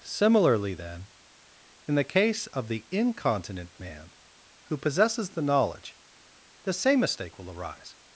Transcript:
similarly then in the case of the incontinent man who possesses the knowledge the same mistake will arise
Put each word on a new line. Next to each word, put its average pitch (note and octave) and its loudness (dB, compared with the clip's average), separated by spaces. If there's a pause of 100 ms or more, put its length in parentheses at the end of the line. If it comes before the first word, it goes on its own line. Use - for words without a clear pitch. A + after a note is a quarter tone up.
similarly D3 4
then E2+ -10 (800)
in D3 2
the C#3+ 2
case G#3+ 0
of A#2+ -6
the A2+ -6
incontinent A2 -2
man E2 -14 (500)
who D3+ -6
possesses F#3 0
the E3 -6
knowledge C3+ 0 (680)
the F#3 -2
same C4+ 2
mistake G#2 -2
will F2+ -12
arise E2+ -10 (200)